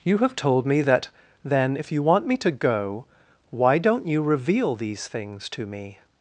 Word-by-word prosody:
You 195 +3 +2
have 260 +1 +1
told 130 - +1
me 140 +2 +3
that. 130 -4 +2 0.3
Then 135 -1 +1
if 155 +3 -7
you 145 -1 0
want 170 +6 +4
me 255 0 +1
to 185 - +1
go 110 -4 -2 0.5
why 125 +4 +3
don't 220 +2 +1
you 155 -1 0
reveal 150 - +1
these 105 -3 -7
things 105 -3 -9
to 115 - -8
me? 100 -1 -13
135 Hz, 195 wpm, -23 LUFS, 115-165 Hz, 0.5 s, want